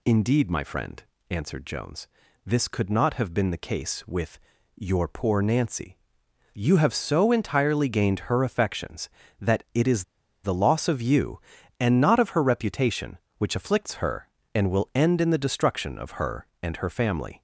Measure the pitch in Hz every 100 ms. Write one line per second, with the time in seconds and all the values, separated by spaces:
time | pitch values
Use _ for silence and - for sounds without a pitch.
0 | - 113 107 147 101 80 69 69 50 50
1 | _ _ _ 85 76 65 69 71 50 -
2 | - _ _ _ 101 120 - - 95 107
3 | 151 - 98 85 95 85 - 90 - -
4 | - 87 78 - _ _ _ - 92 92
5 | 85 - 117 104 101 120 117 - 92 -
6 | _ _ _ _ _ - 107 180 151 -
7 | - 151 220 233 - 143 143 147 139 107
8 | 101 95 - 123 131 - 110 - - -
9 | - _ - _ 98 110 - 117 120 117
10 | 90 _ _ _ 101 90 104 156 - 139
11 | 117 139 64 - _ - _ _ 123 123
12 | 147 233 226 170 131 120 107 - 127 -
13 | 58 90 _ _ 104 92 - 208 - -
14 | 78 52 - _ _ 107 98 95 - 131
15 | 160 175 165 160 135 - 139 - - 55
16 | 57 - 67 55 - _ 85 82 90 -
17 | 113 82 57 -